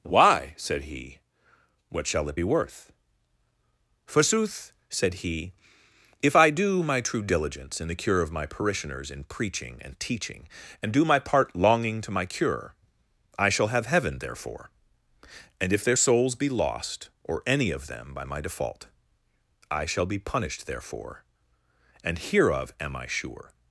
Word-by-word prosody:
"Why," - - +6
said 70 - -3
he, 70 -2 -13 0.7
"what - - -5
shall 75 - 0
it 75 - -8
be 85 - -2
worth?" - - -2 1.1
"Forsooth," 210 +8 +2 0.2
said 90 - 0
he, 90 -1 -6 0.7
"if 145 - +5
I 160 -1 +10
do 185 +1 +1
my 135 -4 +1
true 115 -1 -2
diligence 100 - -2
in 80 - -7
the 85 - -5
cure 90 0 +1
of 80 - -5
my 75 -3 -5
parishioners 75 -10 -4
in 70 0 -12
preaching - - -6
and - - -16
teaching, - - -6 0.3
and 105 +1 -3
do 150 +3 +5
my 145 -3 +6
part 135 -3 +2
longing 110 +4 +3
to 105 - -9
my 90 -1 0
cure, 90 - -3 0.6
I 100 +1 +5
shall 105 +1 +3
have 120 -1 0
heaven 145 - +2
therefore; - - -10 0.9
and 95 +1 0
if 105 0 +2
their 120 +2 +4
souls 125 +1 +5
be 140 +3 -1
lost, 120 - -3
or - - -5
any - - +3
of - - -7
them 70 +2 -12
by 70 0 -9
my 70 +2 -7
default, - - -7 0.8
I 75 +1 -2
shall 90 - 0
be 100 +2 -4
punished - - -4
therefore, - - -10 0.8
and 85 0 -2
hereof - - +2
am 70 -2 -6
I 65 -1 -8
sure." - - -6
95 Hz, 160 wpm, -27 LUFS, 75-125 Hz, 1.1 s, I